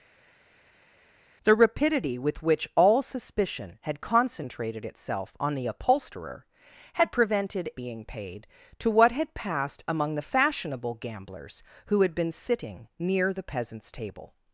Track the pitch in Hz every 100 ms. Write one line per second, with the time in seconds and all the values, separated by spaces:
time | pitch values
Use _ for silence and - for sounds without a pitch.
0 | _ _ _ _ _ _ _ _ _ _
1 | _ _ _ _ - 214 226 - 302 302
2 | 156 123 139 - 160 156 - - 185 233
3 | 269 254 - - 190 - 95 92 - 143
4 | - 233 247 - 127 - 113 110 110 -
5 | - 104 95 _ 143 143 120 - - 277
6 | - - 80 64 _ _ _ - - -
7 | 339 - 214 208 196 196 170 - 123 113
8 | 107 120 98 95 - - - _ 233 214
9 | 233 240 311 - 202 151 139 - - 160
10 | 147 151 - - 294 - 160 131 120 113
11 | 120 107 95 92 71 - - - - 208
12 | 185 160 165 165 - 240 110 82 - _
13 | 175 190 185 185 - 135 117 113 - -
14 | 107 - - _ _